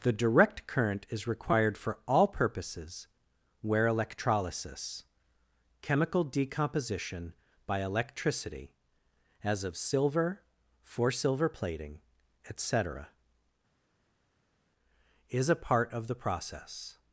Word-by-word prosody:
The 125 Hz, -, +4 dB
direct 120 Hz, -, +5 dB
current 105 Hz, -5 st, 0 dB
is 115 Hz, 0 st, -6 dB
required 110 Hz, -2 st, +2 dB
for -, -, -5 dB
all -, -, +7 dB
purposes 85 Hz, +1 st, -4 dB, 0.5 s
where 110 Hz, +1 st, +3 dB
electrolysis 110 Hz, -4 st, -1 dB, 0.8 s
(chemical 165 Hz, +5 st, +2 dB
decomposition 130 Hz, -, -3 dB, 0.3 s
by 100 Hz, -1 st, -1 dB
electricity, 95 Hz, -, -3 dB, 0.7 s
as 105 Hz, -1 st, -1 dB
of 90 Hz, -3 st, -6 dB
silver 155 Hz, -, +1 dB, 0.4 s
for 120 Hz, +2 st, 0 dB
silver 135 Hz, +5 st, +2 dB
plating, 80 Hz, -, -7 dB, 0.5 s
et -, -, -7 dB
cetera) -, -, -1 dB, 2.2 s
is 130 Hz, +3 st, +1 dB
a 170 Hz, -, +6 dB
part 115 Hz, 0 st, +2 dB
of 115 Hz, 0 st, -6 dB
the 125 Hz, -1 st, -5 dB
process. -, -, -6 dB
115 Hz, 100 wpm, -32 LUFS, 100-140 Hz, 2.2 s, all